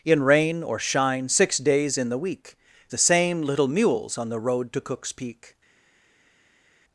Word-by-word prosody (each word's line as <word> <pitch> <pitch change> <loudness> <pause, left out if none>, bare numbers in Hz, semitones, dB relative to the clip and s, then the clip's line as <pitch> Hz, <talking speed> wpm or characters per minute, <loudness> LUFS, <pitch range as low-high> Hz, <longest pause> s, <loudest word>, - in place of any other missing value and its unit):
In 160 -3 +3
rain 155 +4 +3
or - - -6
shine, 130 -2 -1
six 180 +9 +4
days 140 0 +1
in 125 -3 -3
the 120 - -3
week, 190 +8 -9 0.3
'The - - -11
same 175 -1 +4
little 140 -1 0
mules 210 - -1
on 120 -1 -7
the 115 -1 -6
road 125 +1 -3
to 140 - -4
Cook's 130 -2 -8
Peak. 125 -4 -14
140 Hz, 165 wpm, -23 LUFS, 130-160 Hz, 0.3 s, six